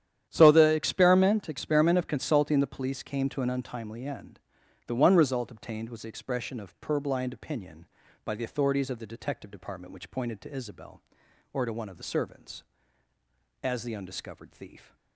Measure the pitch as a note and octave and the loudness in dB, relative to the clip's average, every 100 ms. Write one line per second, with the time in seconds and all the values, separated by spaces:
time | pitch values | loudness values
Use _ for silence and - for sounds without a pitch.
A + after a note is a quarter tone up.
0 | _ _ _ - D#3 D3+ D#3 D#3 - - | _ _ _ 8 10 10 6 4 -2 4
1 | F3+ F#3 F#3+ G#3+ - C#3+ - D3+ E3 F3 | 6 6 6 2 -2 -12 0 2 4 2
2 | - C#3+ - D3+ D3 D3 C#3 - C3 C3 | 0 -6 2 2 4 0 0 -4 -6 -6
3 | - C#3 C3+ - B2 B2+ - A#2+ A2 A2+ | -6 -2 -2 -2 -2 -4 -6 -10 -10 -10
4 | C3+ A#2 F#2 - _ _ _ _ - A#2+ | -8 -10 -12 -20 _ _ _ _ -6 4
5 | D#3 F#3 C3+ B2+ A#2 A2+ - A2 A2+ A#2 | 6 6 4 0 -4 -10 -8 -8 -8 -8
6 | A2+ - - B2 - B2 G2 _ - D3 | -12 -12 -6 -6 -4 -10 -10 _ -4 -2
7 | C#3+ B2+ B2+ B2 - C3+ F2+ D#2+ E2+ _ | -2 -2 -4 -8 -8 -8 -8 -16 -20 _
8 | _ _ - G#2+ A2+ - C#3 C#3 C3+ A#2 | _ _ -8 -6 -4 0 0 0 -2 -6
9 | A2 A#2 - - G2 F#2+ - F#2 F2+ - | -10 -8 -6 -6 -10 -14 -12 -12 -12 -14
10 | - - A#2+ G#2+ - C#3+ A2 D#2+ E2+ E2+ | -10 -6 -6 -8 -10 -10 -10 -14 -18 -20
11 | _ _ _ _ _ C#3 A#2+ A2 G#2 E2+ | _ _ _ _ _ -4 -4 -4 -8 -12
12 | - D#3+ A2 - - - _ _ _ _ | -4 -2 -2 -8 -18 -20 _ _ _ _
13 | _ _ _ _ _ _ C3 B2 A#2+ G#2+ | _ _ _ _ _ _ -6 -4 -4 -8
14 | F#2 - - E2+ E2 _ F#2 - - _ | -8 -12 -14 -16 -18 _ -18 -18 -20 _
15 | _ | _